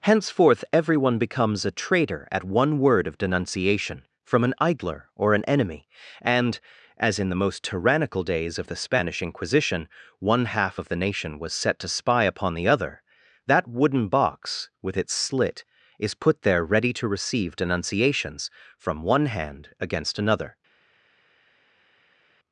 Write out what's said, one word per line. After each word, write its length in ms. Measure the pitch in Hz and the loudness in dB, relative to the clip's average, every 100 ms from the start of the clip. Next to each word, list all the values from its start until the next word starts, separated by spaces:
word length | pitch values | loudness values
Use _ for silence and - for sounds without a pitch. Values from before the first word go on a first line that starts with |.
Henceforth 600 | - 220 - - 165 117 - | 4 2 2 4 6 6 2
everyone 460 | 160 160 156 131 117 | 0 2 2 2 2
becomes 440 | 113 - 110 101 | 0 0 0 0
a 60 | 101 | -4
traitor 580 | - - 180 151 78 - | -6 0 0 0 -4 -4
at 240 | 95 95 | -6 0
one 240 | 101 143 147 | 2 2 4
word 260 | 135 110 | 4 4
of 140 | 80 - | 2 -2
denunciation 800 | 95 90 90 98 92 101 - - _ _ | 0 0 -2 -2 0 0 -2 -10 _ _
from 200 | _ 123 | _ 2
an 120 | 120 - | 2 0
idler 520 | 160 156 87 73 - | -2 0 -4 -6 -14
or 200 | - 104 | -2 2
an 100 | 104 | 2
enemy, 420 | - 143 98 78 _ - - - | 2 2 0 -4 _ -20 -20 -6
and, 360 | - 123 123 107 - - - _ | 0 2 2 -2 -12 -20 -20 _
as 220 | 110 101 | 0 0
in 100 | 95 | 0
the 60 | |
most 260 | 92 98 - | 2 0 -2
tyrannical 640 | - 92 104 151 143 98 | -8 0 2 2 0 -2
days 340 | 90 82 85 82 | -2 -2 -2 -6
of 120 | 87 | -8
the 100 | 85 | -10
Spanish 440 | - 131 85 - | -2 -2 -2 -4
Inquisition 680 | 87 - 87 143 - 87 80 - - _ | -8 -8 0 0 2 -4 -6 -18 -20 _
one 260 | 95 120 113 | 0 2 0
half 340 | 107 95 - | -2 -2 -4
of 120 | 82 | -6
the 80 | 87 | -2
nation 420 | 95 - 85 73 | -2 -4 -8 -8
was 160 | 82 | -8
set 240 | - 113 - | -4 -2 -2
to 100 | 87 | -6
spy 360 | - - 120 | -4 0 2
upon 280 | 101 - 95 | 2 0 -4
the 160 | 82 92 | 0 2
other, 320 | 139 80 - _ _ _ _ - | 2 -2 -10 _ _ _ _ 0
that 200 | 151 123 | 0 0
wooden 400 | 120 143 131 104 | 0 2 2 0
box, 640 | 135 98 - - - - _ | 2 0 -2 -12 -12 -12 _
with 140 | 95 92 | -4 -4
its 180 | 82 | -4
slit, 500 | - - 135 95 - - _ _ _ | -4 -4 -2 -2 -4 -20 _ _ _
is 160 | 104 | -8
put 300 | - - - | 0 -2 2
there 200 | 107 87 | 2 2
ready 300 | 82 107 123 | 2 2 0
to 140 | 117 110 | -4 -4
receive 480 | 98 - 127 87 | -4 -2 -2 -2
denunciations 960 | - 90 90 - 101 131 143 - 73 - - - _ | -2 -2 -2 -2 0 0 0 -6 -10 -14 -16 -20 _
from 240 | - 78 | -6 -4
one 240 | 85 135 | 0 2
hand 440 | 147 98 76 71 - _ | 2 -2 -8 -12 -20 _
against 400 | 87 90 78 - | -6 -4 -4 -2
another. 380 | 104 107 78 _ _ _ _ _ _ _ _ _ _ _ _ _ _ _ _ _ _ _ _ | 0 0 -2 _ _ _ _ _ _ _ _ _ _ _ _ _ _ _ _ _ _ _ _